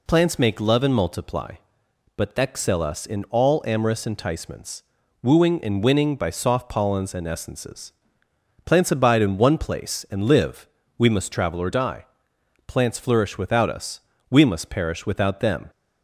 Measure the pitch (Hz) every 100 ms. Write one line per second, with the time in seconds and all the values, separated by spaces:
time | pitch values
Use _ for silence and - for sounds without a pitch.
0 | - 165 175 - 117 - 107 120 139 123
1 | 87 - - 78 - - _ _ _ _
2 | _ - 104 - 135 - - 90 78 -
3 | - 101 - 117 131 151 - 110 110 113
4 | 120 104 101 85 - - - - _ _
5 | _ _ 120 165 170 170 107 98 113 143
6 | 147 143 85 - 127 123 - 110 101 98
7 | 95 92 82 82 - 71 - - - _
8 | _ _ _ _ _ _ - 165 180 147
9 | 127 113 101 95 123 160 - 82 - -
10 | - 98 107 143 71 - - _ _ -
11 | 120 107 - - 90 85 90 127 127 58
12 | - _ _ _ _ _ - 131 120 -
13 | - 117 101 - 92 117 98 - - -
14 | _ _ _ 131 143 82 - - 82 85
15 | - 95 98 95 110 76 - _ _ _